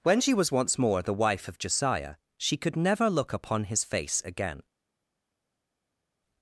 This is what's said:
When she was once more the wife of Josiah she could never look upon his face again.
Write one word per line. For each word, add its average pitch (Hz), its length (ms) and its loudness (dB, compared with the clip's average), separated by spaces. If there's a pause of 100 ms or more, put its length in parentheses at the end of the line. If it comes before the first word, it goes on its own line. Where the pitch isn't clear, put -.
When 196 160 4
she 269 140 2
was 190 180 2
once 127 280 2
more 101 240 2
the 104 100 0
wife 101 340 0
of 95 120 -12
Josiah 92 560 -2 (220)
she - 180 -2
could 160 220 -4
never 202 320 2
look 156 240 0
upon 107 320 -4
his 98 180 -2
face - 400 -4
again. 87 380 -6 (1800)